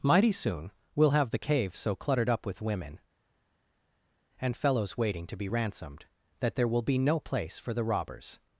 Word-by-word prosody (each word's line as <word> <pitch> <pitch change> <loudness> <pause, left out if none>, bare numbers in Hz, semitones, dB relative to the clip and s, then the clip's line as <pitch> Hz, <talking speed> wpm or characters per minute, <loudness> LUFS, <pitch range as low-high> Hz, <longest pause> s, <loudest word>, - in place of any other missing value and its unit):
Mighty 185 +11 +7
soon 95 - 0 0.2
we'll 150 -1 +6
have 145 -4 +3
the 115 - -1
cave 115 -5 0
so 105 -3 +1
cluttered 125 0 +1
up 115 -1 +1
with 95 -1 -6
women, 100 -9 -4 1.4
and 125 -2 -1
fellows 110 -11 +1
waiting 100 -7 -1
to - - -8
be 100 -1 -5
ransomed, 100 -10 -3 0.4
that - - -1
there 120 -1 +3
will 120 +1 +1
be 130 +2 +1
no 150 +5 +3
place 80 - -3
for 120 - -5
the 115 0 -1
robbers. 110 0 -3
115 Hz, 180 wpm, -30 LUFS, 100-135 Hz, 1.4 s, Mighty